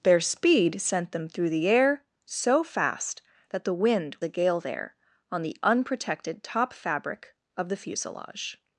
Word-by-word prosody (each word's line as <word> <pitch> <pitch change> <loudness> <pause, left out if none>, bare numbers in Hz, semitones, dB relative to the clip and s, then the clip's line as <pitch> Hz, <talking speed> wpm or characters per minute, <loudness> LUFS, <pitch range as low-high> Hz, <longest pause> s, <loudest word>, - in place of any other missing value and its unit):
Their 180 -2 +8
speed 170 - +4
sent 180 -2 0
them 165 -2 -5
through 170 +1 -1
the 160 +2 +1
air 270 +6 +5 0.2
so 270 +6 +3
fast 330 - -2 0.3
that 190 -1 -6
the 190 - +1
wind 195 -5 +1
a 165 - -1
gale 175 +1 +1
there - - -7 0.4
on 180 -2 -3
the 155 - -5
unprotected 220 - 0
top 245 +4 -1
fabric - - -5 0.2
of 180 -1 -3
the 200 - -2
fuselage. 195 - -7
185 Hz, 155 wpm, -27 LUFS, 170-235 Hz, 0.4 s, Their